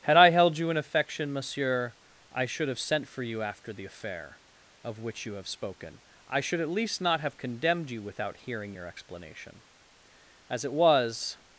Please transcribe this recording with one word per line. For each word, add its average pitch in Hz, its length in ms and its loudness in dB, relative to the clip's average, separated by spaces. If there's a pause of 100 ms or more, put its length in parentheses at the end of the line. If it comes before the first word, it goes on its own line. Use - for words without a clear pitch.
Had 151 160 6
I 175 140 12
held 170 260 6
you 165 120 -2
in 160 80 0
affection, 151 540 -2
monsieur, 127 600 -2 (380)
I 127 140 -2
should 143 220 -4
have 131 120 -4
sent 151 280 -2
for - 140 -10
you 113 200 -4
after 104 300 -8
the 98 140 -10
affair 87 540 -10 (440)
of 113 160 -8
which 113 260 -8
you 107 80 -8
have 95 140 -10
spoken. - 520 -10 (280)
I 135 120 -2
should 165 220 -2
at 151 80 -2
least 208 320 -4
not 170 200 0
have 147 160 -6
condemned 143 540 -2
you 113 100 -6
without 101 360 -8
hearing 104 360 -8
your 90 140 -12
explanation. - 760 -16 (880)
As 123 140 -4
it 123 80 -4
was..." 139 680 4 (200)